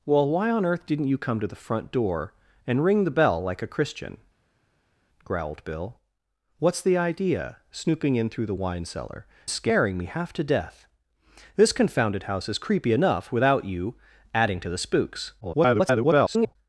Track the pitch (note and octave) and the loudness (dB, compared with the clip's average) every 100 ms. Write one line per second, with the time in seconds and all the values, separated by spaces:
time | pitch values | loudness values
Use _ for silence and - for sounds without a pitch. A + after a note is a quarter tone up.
0 | - D3 C#3+ E3 A3 A3+ F3+ F3 - D3+ | 4 4 4 2 0 0 0 -2 -2 -2
1 | C#3 C3+ - A2 G#2 - - A2 - C3 | 0 0 0 -2 -4 -8 -4 -4 -2 -2
2 | G#2+ E2 D2+ _ _ _ - B2 E3+ G#3 | 0 -2 -6 _ _ _ -2 0 2 2
3 | F3+ C#3 C#3+ E2 F#2 F2+ - - D3 - | 2 4 4 2 -4 -6 -6 -4 -4 -4
4 | - - _ _ _ _ _ _ _ _ | -12 -14 _ _ _ _ _ _ _ _
5 | _ _ - F2+ D#2 D2+ - D#2 G2 - | _ _ -6 -4 -4 -8 -10 -8 -8 -12
6 | _ _ _ _ _ _ E3 - F#3+ F3+ | _ _ _ _ _ _ 0 0 0 0
7 | E3+ E3 F#3+ A#2 C#2 - _ - - D#3 | 0 -2 -2 -2 -4 -12 _ -6 -2 0
8 | D3 B2 A2+ - G#2+ F#2 F#2 F2 F2 - | 2 2 0 -2 -4 -2 -4 -4 -6 -10
9 | G#1+ - - _ - - A3+ A3 A2+ F2+ | -10 -14 -18 _ -10 -4 0 2 2 -2
10 | F2 E3 F3 - D3 B2+ - - _ _ | -6 -6 -8 -6 0 0 -2 -16 _ _
11 | _ _ _ - - - A3 - A3 - | _ _ _ -20 -10 4 4 4 0 2
12 | A2 G2 - G2 - G#2 - G3+ A#2+ A2+ | 0 -2 -4 -4 -4 -8 -2 0 2 2
13 | F3+ F#2 - A#2+ C3+ C#3 G2 F2 F#2+ - | 2 0 -2 2 2 2 -2 -4 -6 -8
14 | _ _ _ A2+ A2+ F#2 F#2 F2 - D3 | _ _ _ 0 0 0 -4 -6 0 0
15 | G#2 - - _ G2 C3+ E3+ - F#3+ - | 0 -6 -14 _ -4 2 4 4 4 2
16 | D3+ D3 A2 A3+ A3+ _ | 4 4 4 2 0 _